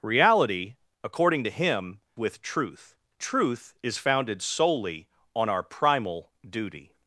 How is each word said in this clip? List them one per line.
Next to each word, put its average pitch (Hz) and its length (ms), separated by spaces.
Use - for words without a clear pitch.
Reality, 117 720
according 160 420
to 107 60
him, 104 500
with - 260
truth, - 540
truth 156 600
is 120 160
founded 131 420
solely 104 680
on 110 140
our 92 120
primal 110 680
duty. 92 460